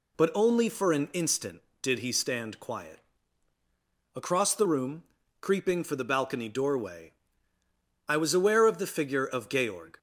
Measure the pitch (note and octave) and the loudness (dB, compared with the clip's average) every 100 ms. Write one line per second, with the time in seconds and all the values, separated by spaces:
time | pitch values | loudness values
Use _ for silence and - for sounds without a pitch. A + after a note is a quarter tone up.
0 | _ - E3 G3+ A3+ A#3 A3+ - G3 D3+ | _ 0 0 4 2 4 0 2 2 2
1 | D3 F3+ D#3+ - G2+ E2 _ _ C3+ B2 | 0 -2 -2 -2 -4 -14 _ _ -2 -2
2 | B2 A#2 - B2 A2 G2+ - G#2+ E2 - | -2 -2 -2 -4 -6 -10 -8 -10 -10 -20
3 | _ _ _ _ _ _ _ _ _ _ | _ _ _ _ _ _ _ _ _ _
4 | _ - - F3+ G3 - G3+ C#3+ C3 D#3+ | _ -12 -2 2 2 2 2 2 -2 -8
5 | _ _ _ _ - G3 F#3 F3+ D#3+ C3+ | _ _ _ _ -2 0 0 -2 -2 -6
6 | B2 C3+ C3 C3 A2+ A#2 C#3 C#3 G2 E2+ | 0 0 0 -4 -4 -2 -2 -2 -4 -12
7 | E2 _ _ _ _ _ _ _ _ _ | -20 _ _ _ _ _ _ _ _ _
8 | - D3+ D#3+ F3+ G3+ A3 A3+ - F#3+ - | -2 0 2 4 4 6 4 4 -4 -2
9 | C#3+ C3+ C3+ B2+ A2 C3 A#2 F2+ D#2+ - | 0 0 0 -4 -2 0 0 -4 -14 -20